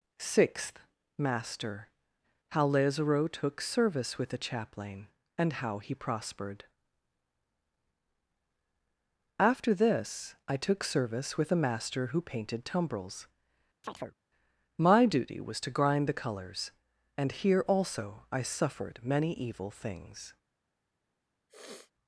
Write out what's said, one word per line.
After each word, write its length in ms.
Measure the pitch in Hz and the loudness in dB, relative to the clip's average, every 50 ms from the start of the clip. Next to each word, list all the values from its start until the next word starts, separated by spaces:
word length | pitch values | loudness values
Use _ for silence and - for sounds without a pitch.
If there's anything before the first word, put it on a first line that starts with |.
| _ _ _ - | _ _ _ -12
SIXTH 600 | - - - 226 170 - - - - - _ - - _ _ _ _ _ _ - | -10 2 6 6 6 6 4 -6 -10 -10 _ -18 -20 _ _ _ _ _ _ -2
MASTER 680 | 143 135 123 113 110 - - - - 110 101 101 110 _ _ _ _ _ _ _ _ _ _ _ _ _ - | 0 0 0 0 -2 -6 -10 -8 -8 -8 -8 -10 -14 _ _ _ _ _ _ _ _ _ _ _ _ _ 2
HOW 120 | 160 147 | 4 4
LAZARO 640 | 143 143 139 135 143 135 151 151 147 147 143 156 | 6 6 6 4 4 2 2 2 2 4 2 2
TOOK 340 | 165 - - - 143 - - | 0 -2 -2 -2 -2 -2 -4
SERVICE 560 | - - - 247 233 214 156 135 117 - - | -8 -2 2 4 2 4 2 0 -4 -4 -4
WITH 160 | - 127 - - | -4 -4 -4 -4
A 40 | |
CHAPLAIN 720 | - - - 139 117 110 - - 107 101 101 98 98 104 - _ _ _ _ _ | -6 -6 -4 -4 -6 -6 -8 -10 -10 -10 -8 -10 -12 -14 -18 _ _ _ _ _
AND 160 | - 170 165 135 | 0 0 0 0
HOW 240 | - 131 113 101 | -2 -4 -4 -4
HE 160 | 104 104 - 139 | -4 -6 -8 -8
PROSPERED 720 | - - - 120 110 - - - - 101 101 101 101 - _ _ _ _ _ _ _ _ _ _ _ _ _ _ _ _ _ _ _ _ _ _ _ _ _ _ _ _ _ _ _ _ _ _ _ _ _ _ _ _ _ _ _ _ _ _ _ _ _ _ _ _ _ _ - | -6 -2 -4 -4 -4 -4 -10 -8 -8 -8 -8 -8 -12 -16 _ _ _ _ _ _ _ _ _ _ _ _ _ _ _ _ _ _ _ _ _ _ _ _ _ _ _ _ _ _ _ _ _ _ _ _ _ _ _ _ _ _ _ _ _ _ _ _ _ _ _ _ _ _ 4
After 360 | 185 226 254 - - 247 208 | 4 4 4 4 2 2 4
this 600 | 170 214 233 180 117 104 - - - - - - _ _ | 6 6 4 4 2 -2 -6 -10 -10 -12 -14 -16 _ _
I 100 | - 139 | -4 -4
took 260 | 135 - - 196 196 - | -2 2 0 0 0 0
service 540 | - - 156 127 113 110 120 139 - - | 0 2 0 0 2 -2 -4 -4 -4 -2
with 140 | - 151 - | -2 0 2
a 100 | 185 175 | 2 2
master 460 | 147 123 117 110 - - - 131 127 | 2 2 0 -2 -4 -6 -4 -4 -4
who 140 | 117 127 170 | 0 -2 -2
painted 440 | - - - 117 107 - 120 113 - | -2 -2 -6 -6 -4 -4 -6 -6 -6
tumbrels. 600 | - - 180 170 147 123 101 90 95 - - - _ _ _ _ _ _ _ _ _ _ _ - - - - - 104 _ _ _ _ _ _ _ _ _ _ _ _ _ | -2 -2 -2 0 0 -4 -6 -6 -8 -12 -14 -16 _ _ _ _ _ _ _ _ _ _ _ -14 -14 -10 -10 -12 -12 _ _ _ _ _ _ _ _ _ _ _ _ _
My 300 | - 160 175 202 226 254 | 2 6 8 8 8 8
duty 340 | 226 - 131 - - - - | 6 4 2 0 0 -8 -10
was 180 | - - 110 - | -8 -8 -8 -8
to 100 | - - | -8 -4
grind 380 | 123 - 143 143 143 147 147 | 0 2 2 4 4 2 2
the 120 | 135 143 - | 0 -2 -2
colours, 520 | - 127 107 95 92 92 92 - - - _ _ _ _ _ _ _ _ _ | -4 -4 -4 -6 -8 -10 -10 -10 -10 -10 _ _ _ _ _ _ _ _ _
and 160 | - 143 135 | -4 -4 -4
here 300 | - - - 196 185 190 | -4 0 2 4 4 4
also 640 | - - 196 190 185 - - - 101 104 107 - - _ | 4 2 2 2 2 -2 -4 -8 -8 -8 -12 -16 -12 _
I 120 | - 131 | -4 -4
suffered 580 | 127 - - - 160 139 - - 98 95 - - | -4 -4 -2 0 0 -2 0 -6 -10 -8 -8 -8
many 320 | 113 123 139 147 156 165 - | -4 0 0 2 0 0 -2
evil 380 | - 127 120 107 - 92 101 | -4 -6 -6 -6 -8 -8 -10
things. 640 | - - - 120 117 82 80 - 101 - - - - _ _ _ _ _ _ _ _ _ _ _ _ _ _ _ _ _ _ _ _ _ _ _ - - - - - - - _ _ _ _ | -10 -8 -8 -8 -8 -8 -12 -14 -16 -16 -18 -18 -20 _ _ _ _ _ _ _ _ _ _ _ _ _ _ _ _ _ _ _ _ _ _ _ -20 -20 -18 -16 -16 -18 -18 _ _ _ _